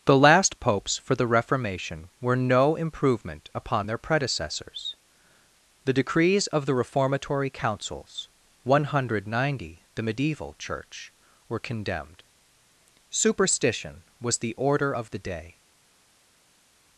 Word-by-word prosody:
The 140 - +8
last 155 +7 +8
popes 100 -2 0
for - - -2
the 125 +1 +1
Reformation 105 - -1
were 125 0 +1
no 130 +4 +4
improvement 135 - -2
upon 100 - -3
their 115 +2 -4
predecessors. 145 -2 -2 0.9
The 135 - +2
decrees 170 +9 +3
of 155 -2 -1
the 145 - +1
reformatory 140 +2 0
councils 110 -5 -6 0.3
one 140 +4 +4
hundred 120 -8 -2
ninety 115 - -3
THE - - -4
MEDIEVAL 135 +7 -3
CHURCH - - -10 0.4
were - - -4
condemned. 110 -4 -7 0.9
Superstition 195 - +2 0.2
was 120 -1 +1
the 115 -1 -5
order 140 +1 +1
of 115 -2 -6
the - - -8
day. 85 -3 -11
130 Hz, 115 wpm, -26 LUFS, 110-145 Hz, 0.9 s, The